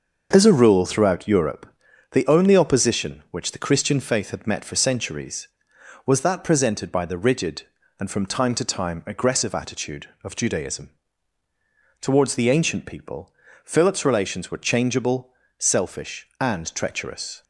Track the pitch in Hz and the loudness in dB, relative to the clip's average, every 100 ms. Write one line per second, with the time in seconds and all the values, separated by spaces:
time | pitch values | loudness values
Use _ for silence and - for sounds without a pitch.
0 | _ _ _ 190 214 151 117 95 90 - | _ _ _ 6 8 8 8 6 2 2
1 | 101 87 - 101 76 - - _ _ _ | 2 2 2 2 2 -6 -18 _ _ _
2 | _ 135 - 160 190 190 156 127 120 - | _ 0 4 4 6 4 4 2 2 0
3 | 78 69 _ 87 - - - 139 - 139 | -6 -12 _ -10 -8 -8 0 0 2 -2
4 | - 113 95 98 - 101 - - 135 123 | 0 -4 -2 -8 -4 -4 -4 -2 -2 -2
5 | - 73 67 - - _ _ _ - - | -6 -8 -10 -12 -14 _ _ _ -20 -8
6 | - 135 175 180 - 151 127 101 92 90 | 0 2 2 -2 0 2 2 -2 -4 -4
7 | 85 87 113 127 87 73 - _ _ _ | -4 -2 0 0 -4 -8 -20 _ _ _
8 | 98 104 95 - 127 117 120 - 90 85 | -6 -4 -4 -2 -2 -2 -6 -4 -6 -6
9 | 98 104 123 127 110 82 73 - - 73 | -10 -2 -2 0 -4 -6 -8 -12 -10 -12
10 | - _ 98 - 117 90 67 - 71 _ | -14 _ -14 -6 -4 -4 -6 -10 -14 _
11 | _ _ _ _ _ _ _ _ _ _ | _ _ _ _ _ _ _ _ _ _
12 | - 139 131 - 120 147 160 101 - 80 | 2 2 2 2 2 2 0 -6 -10 -16
13 | - 69 92 _ _ - - 151 185 196 | -12 -14 -14 _ _ -20 -2 2 2 2
14 | 147 113 95 92 85 80 - 120 123 127 | 0 0 0 -6 -8 -8 -2 0 0 0
15 | 120 127 - _ _ _ - 117 90 - | -2 -4 -6 _ _ _ 0 0 -2 -8
16 | 73 - - _ 131 95 82 - - - | -14 -16 -20 _ -4 -2 -6 -6 -6 -6
17 | 67 - - - | -10 -10 -12 -14